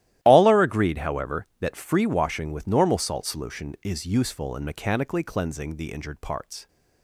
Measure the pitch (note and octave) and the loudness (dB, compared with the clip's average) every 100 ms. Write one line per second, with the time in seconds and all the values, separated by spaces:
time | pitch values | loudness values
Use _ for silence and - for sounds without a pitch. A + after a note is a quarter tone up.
0 | _ _ A#2 C#3+ G#3 G#3+ D#3 G#2+ G2 D2+ | _ _ 8 8 8 6 4 2 0 0
1 | D#2 C#2+ B1+ D2+ - _ F#2 - - E3+ | -4 -4 -4 -8 -10 _ -8 -8 -2 0
2 | A3 F2+ D2+ - D#2 D2+ F#2+ A#2 F3+ G#2+ | 2 2 0 -2 -6 -6 0 2 2 2
3 | - D2 - D#2 B1 - D2 - G2 E2 | -2 -6 -8 -8 -10 -10 -12 -10 -8 -6
4 | F2 A2+ B2+ - C#2 B1+ C#2+ - G2 A2+ | -2 0 0 -4 -8 -6 -8 -6 -4 -2
5 | C#3 F3 D#3+ G#2 E2+ D2 D2 D#2 E2 D#2 | -2 -4 -4 -4 -4 -6 -10 -8 -8 -8
6 | D2+ D2 - C#2 - - - _ _ _ | -10 -12 -8 -8 -8 -18 -18 _ _ _